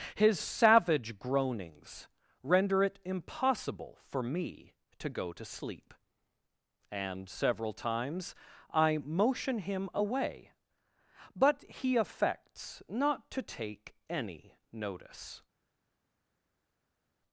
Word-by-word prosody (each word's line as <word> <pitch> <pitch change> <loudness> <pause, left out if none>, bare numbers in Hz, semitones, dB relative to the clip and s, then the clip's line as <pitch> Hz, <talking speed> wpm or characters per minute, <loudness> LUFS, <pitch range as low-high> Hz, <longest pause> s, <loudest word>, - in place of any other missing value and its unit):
His 215 -4 +6
savage 165 - +6
groanings 125 - -3 0.4
render 190 +6 +5
it 195 0 0
impossible 190 +8 -2
for 130 -2 -4
me 165 +9 -5 0.2
to - - -4
go 90 -1 -5
to - - -12
sleep, - - -9 1.0
and 95 -2 -5
several 110 +2 0
times 125 - -3 0.3
I 155 -1 +4
motion 215 - +1
him 195 0 -3
away; 210 +6 -2 0.8
but 285 +3 +5
he 255 -2 0
affects 220 - -2
not 285 +5 0
to 265 - -2
take 105 - -9
any - - -6 0.2
notice. 105 -5 -9
165 Hz, 95 wpm, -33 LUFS, -, 1.0 s, His